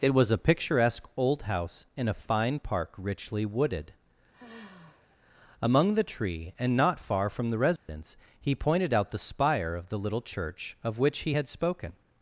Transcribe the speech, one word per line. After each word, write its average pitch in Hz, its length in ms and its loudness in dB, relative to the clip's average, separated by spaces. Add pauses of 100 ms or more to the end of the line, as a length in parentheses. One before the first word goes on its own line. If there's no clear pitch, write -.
It 135 140 4
was 120 160 6
a 110 60 4
picturesque 127 760 2
old 135 280 0
house 87 520 -4
in 123 140 -2
a 104 60 0
fine 117 440 0
park 87 380 -4
richly 101 480 -4
wooded. 104 480 -2 (1700)
Among 147 340 4
the 214 80 2
tree 85 560 -4
and 127 160 2
not 147 240 2
far 101 320 0
from 117 200 -4
the 113 100 -2
residence 120 580 -2 (240)
he 139 140 0
pointed 165 360 0
out 104 200 2
the 104 80 -6
spire 107 560 0
of 87 140 -8
the 107 100 -4
little 107 220 -2
church - 600 -8
of 113 140 -4
which 143 220 2
he 147 160 -2
had 143 160 -2
spoken. 165 440 -4 (280)